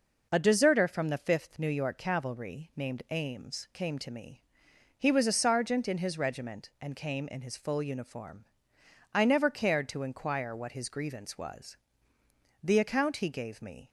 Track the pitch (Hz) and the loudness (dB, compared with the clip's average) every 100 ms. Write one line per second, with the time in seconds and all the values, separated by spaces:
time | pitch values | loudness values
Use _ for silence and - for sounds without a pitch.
0 | _ _ _ 175 190 208 294 262 180 - | _ _ _ 4 6 8 8 8 4 2
1 | 160 147 - 165 - - 156 143 135 - | -2 -2 2 2 0 -4 -2 0 0 -2
2 | 185 180 135 120 107 90 160 - 135 127 | -2 0 -2 -6 -8 -10 -12 -6 -6 -6
3 | - 165 143 120 - - - - 175 143 | -4 -4 -4 -8 -10 -12 -12 -6 -6 -4
4 | - 117 - 143 _ _ _ _ _ _ | -8 -12 -14 -20 _ _ _ _ _ _
5 | 269 269 226 208 247 233 233 247 233 185 | 4 4 4 2 2 2 2 0 0 -2
6 | 185 160 135 131 120 104 - _ 143 135 | -2 0 -2 -2 -8 -10 -14 _ -10 -8
7 | 156 135 147 131 127 - - 147 147 131 | -4 -4 -4 -8 -10 -8 -2 -2 -2 -6
8 | 117 117 101 95 - _ _ _ - - | -8 -10 -12 -14 -20 _ _ _ -20 -20
9 | _ 196 220 277 285 - 208 156 135 143 | _ 2 4 4 2 2 2 2 0 -4
10 | 135 - 151 139 120 113 120 135 120 139 | -6 -4 -4 -2 -4 -6 -8 -8 -8 -6
11 | 151 123 104 - 85 - - - _ _ | -6 -6 -12 -10 -10 -10 -18 -20 _ _
12 | _ _ _ _ _ _ 160 214 214 262 | _ _ _ _ _ _ 4 4 4 2
13 | 285 - 175 135 113 107 104 80 - | 0 0 -4 -4 -8 -10 -12 -14 -18